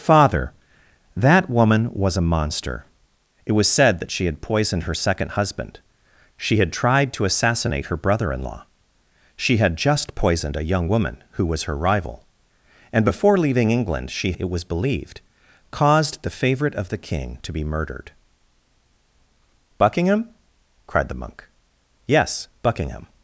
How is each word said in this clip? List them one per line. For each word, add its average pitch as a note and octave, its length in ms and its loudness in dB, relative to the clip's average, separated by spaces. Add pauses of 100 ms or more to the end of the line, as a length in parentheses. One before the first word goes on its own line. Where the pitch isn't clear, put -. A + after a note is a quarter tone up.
"Father, C#3+ 500 4 (640)
that D3+ 320 4
woman A2+ 460 4
was F#2+ 240 0
a F2 100 2
monster. D2+ 580 -2 (600)
It - 60 -2
was G#2+ 180 4
said A#2 300 4
that - 100 -10
she - 160 -4
had D#2+ 160 -4
poisoned G#2+ 420 -2
her E2 120 -4
second F#2 360 -2
husband; - 480 -6 (560)
she - 220 0
had F#2 160 2
tried C3 400 0
to G#2+ 120 -2
assassinate F#2 600 0
her E2 120 -4
brother F#2+ 360 0
in B1+ 80 -6
law; A#1 240 -10 (720)
she B2+ 200 0
had F#2+ 180 4
just C#3+ 400 0
poisoned E2 420 0
a D2+ 60 -4
young E2+ 260 0
woman F2 340 -2 (100)
who G2+ 120 -2
was D#2+ 200 -2
her D2+ 120 -4
rival, E2+ 480 -2 (680)
and A2+ 100 2
before G3+ 320 4
leaving B2+ 360 2
England F2 380 -2
she - 280 -4
it F#2 100 -4
was F2 160 -4
believed, F#2+ 560 -4 (520)
caused D3+ 500 2
the A2 80 -4
favorite C3+ 440 -2
of G2 140 -6
the A2 80 -6
king B1+ 460 -8
to - 100 -10
be D#2 100 -4
murdered." D2+ 500 -6 (1600)
"Buckingham?" F#3+ 540 2 (560)
cried C2+ 240 -2
the B1+ 100 -8
monk. - 240 -14 (640)
"Yes, - 420 0 (140)
Buckingham." F2 460 -4 (160)